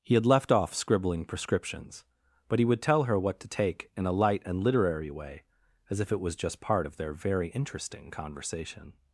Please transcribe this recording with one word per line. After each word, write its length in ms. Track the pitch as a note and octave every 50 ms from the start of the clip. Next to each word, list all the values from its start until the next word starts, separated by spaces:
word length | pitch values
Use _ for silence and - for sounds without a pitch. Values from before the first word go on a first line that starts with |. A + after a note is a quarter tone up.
| _
He 120 | - B2
had 100 | A2+ A2
left 260 | A#2+ C3+ C3+ - -
off 220 | B2+ G#2+ F2+ - -
scribbling 520 | - - - A2+ F#2+ F#2+ F2+ F2 E2 D#2+
prescriptions, 800 | - - F2 - - G2 F2+ - - - D2+ - - - - _ _ _ _ _ _ _ _ _
but 100 | _ A2+
he 80 | A#2 A#2+
would 160 | A#2 A#2+ A2
tell 220 | - - D3+ D#3 C#3
her 160 | A#2 G#2+ G2
what 200 | F#2 G2 F#2 _
to 60 | -
take 440 | - - - G#2 F#2+ G2+ - - - _
in 120 | G#2 F#2
a 40 | F#2
light 300 | F2+ F#2+ G#2+ G#2 G2+ G2 -
and 180 | G2 F2+ F#2
literary 480 | G2 A#2+ C3 B2 G2 F2 D#2+ D#2 D#2 D2
way, 320 | C#2+ D2 D2+ C#2+ C#2+ D2 _ _ _ _ _ _ _ _ _ _
as 80 | G2 G2+
if 140 | G#2 -
it 80 | A2 G2
was 140 | F#2 F2 E2
just 240 | - - E2+ - -
part 260 | - - G#2+ F#2+ D#2+
of 140 | C#2+ - -
their 160 | D#2+ D#2 D2+
very 340 | E2 - G2 G2 F#2 F2
interesting 640 | E2+ - B2+ C#3+ - - - - - - - C#2+ -
conversation. 840 | - - D#2+ D#2 D2 C#2+ - - - E2 D#2+ - - E2 D#2 D2+ - _ _ _